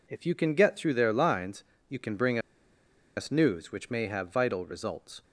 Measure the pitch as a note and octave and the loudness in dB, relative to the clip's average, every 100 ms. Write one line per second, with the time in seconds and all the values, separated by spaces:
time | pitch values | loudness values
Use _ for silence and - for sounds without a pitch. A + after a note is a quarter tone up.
0 | _ C3 E3 F3 D#3+ D3+ G#3 - E3 A#2+ | _ -6 -4 0 0 4 4 4 -2 2
1 | A2+ A2 E3 G2 F#2 G2+ _ _ _ C3 | 2 4 2 2 -4 -10 _ _ _ -10
2 | - G2+ B2+ A#2 - _ _ _ _ _ | -6 0 0 0 -6 _ _ _ _ _
3 | _ - - D3 D3+ E2+ - G2 - A#2 | _ -10 -2 4 4 2 -6 -10 -6 -4
4 | G#2+ G2+ F2+ B2+ B2+ G2 F2 G2+ G#2+ E2 | -2 -4 -2 0 2 0 -6 -6 -6 -8
5 | - - _ | -14 -20 _